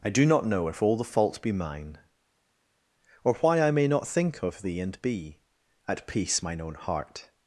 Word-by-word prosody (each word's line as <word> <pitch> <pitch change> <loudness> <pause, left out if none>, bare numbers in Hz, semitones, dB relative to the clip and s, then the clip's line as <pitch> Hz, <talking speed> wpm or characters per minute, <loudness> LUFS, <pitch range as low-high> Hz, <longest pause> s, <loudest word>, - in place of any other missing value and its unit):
I 105 - -1
do 130 +7 +5
not 155 -4 +5
know 95 -6 0
if 80 - -7
all 105 +1 +4
the 120 - -2
fault 110 -3 +1
be 115 - -1
mine, 75 -5 -6 1.3
Or 125 - +4
why 165 +5 +4
I 150 -1 +5
may 145 -1 +4
not 145 0 +1
think 170 - -1
of 90 +2 -4
thee 90 -2 -5
and 95 +1 -6
be 90 -12 -5 0.5
At - - -5
peace - - +1
mine 85 0 -6
own 80 -1 -9
heart. - - -7
105 Hz, 200 wpm, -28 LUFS, 85-140 Hz, 1.3 s, do